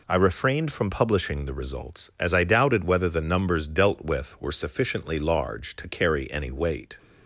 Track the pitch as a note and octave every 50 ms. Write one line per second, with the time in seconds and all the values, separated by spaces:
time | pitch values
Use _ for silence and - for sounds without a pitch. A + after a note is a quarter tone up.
0 | _ - F2 F#2 F#2+ F#2 F2+ - - C3 C3+ D3+ D#3+ D3+ - - A2+ G2 - -
1 | B2 A2+ G#2+ F2+ - - D2+ C#2+ C#2+ C2+ C2+ C2+ C2 C2 C2+ A#1+ A#1 - - -
2 | - - _ - E2 - F2+ F2+ F2+ F2 G#2+ A2+ C3+ C#3+ A#2+ G2+ F2 F2+ F2+ F2+
3 | F#2 F2 D#2+ E2 D#2 D#2+ F2 F#2 G2 F2 F2 D#2+ D2 D2 D#2 F2 G2 G#2 - -
4 | - - D2 C2+ C#2 - - - - D2 - - - E2 - - B2 - - -
5 | D2+ - D#2+ D2+ D2+ D#2+ E2 D#2 B1+ A#1+ A1 A1 - - - - - - - -
6 | - E2+ D#2 C#2+ C2 - C2+ D2 C#2+ B1 C2 C#2 E2 E2+ D#2 A#1 - _ - -
7 | - _ - - -